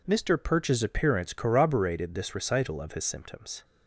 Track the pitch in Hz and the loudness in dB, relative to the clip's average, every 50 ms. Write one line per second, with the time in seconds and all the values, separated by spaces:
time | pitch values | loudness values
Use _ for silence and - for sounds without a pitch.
0 | _ 180 202 220 - - 180 143 _ - 165 165 - - 135 117 113 104 - - | _ 0 0 0 4 2 2 2 _ 0 0 0 2 2 2 2 2 0 0 2
1 | - 117 117 90 87 - - - - 117 113 131 156 160 147 113 95 90 85 80 | 2 2 2 2 0 -4 -8 -4 0 2 4 4 4 4 4 2 2 2 0 -2
2 | 87 85 85 95 92 - - 95 - - 117 131 131 - 78 71 76 78 - 82 | -4 -6 -6 -8 -8 -6 -8 -8 -4 -2 0 0 0 -2 -4 -8 -8 -8 -8 -6
3 | - - - - - - - - - - - - _ _ _ _ _ | -6 -6 -6 -8 -12 -14 -16 -16 -14 -14 -14 -14 _ _ _ _ _